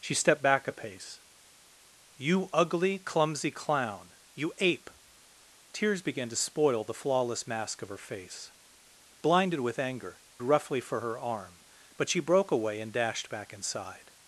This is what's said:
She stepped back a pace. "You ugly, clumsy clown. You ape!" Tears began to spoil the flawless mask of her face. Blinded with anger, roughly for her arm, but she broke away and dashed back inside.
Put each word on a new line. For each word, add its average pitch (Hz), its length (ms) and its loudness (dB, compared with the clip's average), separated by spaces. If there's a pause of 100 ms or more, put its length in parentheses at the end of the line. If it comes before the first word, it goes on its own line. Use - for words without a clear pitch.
She - 120 -4
stepped 147 280 4
back 135 260 4
a 151 60 -6
pace. - 480 -12 (960)
"You 170 340 2
ugly, 175 480 2
clumsy 156 520 0
clown. 107 640 -2 (200)
You 143 220 -4
ape!" 147 320 0 (840)
Tears 208 300 0
began 131 280 -4
to 113 60 -10
spoil 127 480 2
the 120 100 -6
flawless 127 540 0
mask 113 340 -6
of 101 80 -10
her 101 80 -10
face. - 540 -12 (720)
Blinded 170 400 4
with 120 180 -2
anger, 123 420 -6 (200)
roughly 139 380 2
for 117 200 -4
her 117 180 -4
arm, 101 460 -6 (320)
but 151 120 -2
she 180 120 0
broke 180 300 4
away 110 300 0
and 110 120 -8
dashed 113 360 -2
back 107 240 -10
inside. 98 600 -10 (160)